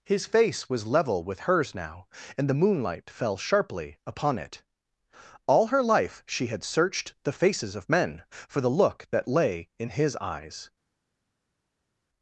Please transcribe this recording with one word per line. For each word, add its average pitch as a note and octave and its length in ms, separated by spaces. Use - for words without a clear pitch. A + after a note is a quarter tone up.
His G3 220
face A3 440
was A2+ 180
level A#2+ 360
with F#2+ 180
hers F3 340
now E2+ 320
and C#3 120
the C3+ 60
moonlight C#3+ 540
fell G#2 280
sharply F#2+ 720
upon C#3 320
it. - 240
All F3 200
her C4 180
life F#3+ 420
she - 200
had A2 180
searched - 500
the D3 80
faces A#2+ 440
of - 140
men F2+ 400
for - 300
the B2 100
look D3+ 400
that A2 180
lay B2 500
in A#2 120
his D3 260
eyes. D#2 540